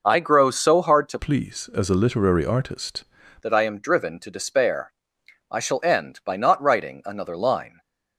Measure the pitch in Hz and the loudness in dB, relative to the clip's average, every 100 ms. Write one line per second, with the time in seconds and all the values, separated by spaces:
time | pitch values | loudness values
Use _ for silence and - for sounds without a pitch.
0 | 104 147 156 147 135 123 - 165 170 151 | 2 0 2 4 4 2 4 4 4 2
1 | 147 - - 135 101 - - 233 95 92 | 2 -8 -2 -2 -4 -12 -8 -4 0 2
2 | 117 117 95 87 67 120 - - - - | 2 2 2 2 2 -2 -4 -10 -12 -12
3 | _ _ - - 110 107 110 104 143 170 | _ _ -20 -12 0 0 0 -4 0 0
4 | 90 85 107 95 - 135 113 73 - _ | 0 -10 -14 -12 -2 2 2 0 -8 _
5 | _ _ _ _ _ 113 - 135 - 107 | _ _ _ _ _ -8 -4 -2 0 0
6 | 71 - - 98 131 165 143 113 76 69 | -2 -12 -8 -2 0 2 2 0 -2 -12
7 | 98 101 87 87 120 98 58 _ _ _ | -12 -10 -10 -2 -2 -2 -6 _ _ _
8 | _ | _